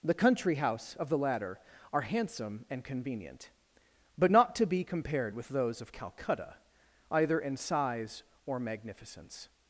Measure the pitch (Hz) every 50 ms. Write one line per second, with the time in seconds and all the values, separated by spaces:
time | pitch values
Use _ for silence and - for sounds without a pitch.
0 | - 156 165 - 202 254 254 - - 190 156 135 147 120 113 117 - - - -
1 | 170 139 160 139 139 139 127 110 104 90 95 - - - - - - - - 147
2 | 120 104 180 233 226 - - - 117 107 104 110 127 _ 139 127 123 - 139 127
3 | 123 139 123 107 87 67 64 64 - - _ _ _ _ _ - _ _ _ _
4 | _ _ _ - 175 180 190 226 240 233 - - 226 170 180 185 175 - 180 165
5 | 147 - 151 139 120 107 101 120 113 - 131 139 127 117 117 - 117 - - -
6 | 117 90 - - - - 165 101 87 - - - _ _ _ _ _ _ _ _
7 | _ _ - 156 160 147 160 165 - 139 135 131 - - 170 147 139 127 120 117
8 | 110 110 - - - _ _ _ _ 143 135 127 123 113 110 104 110 110 95 -
9 | 113 - - - 78 80 - - - - _ _ _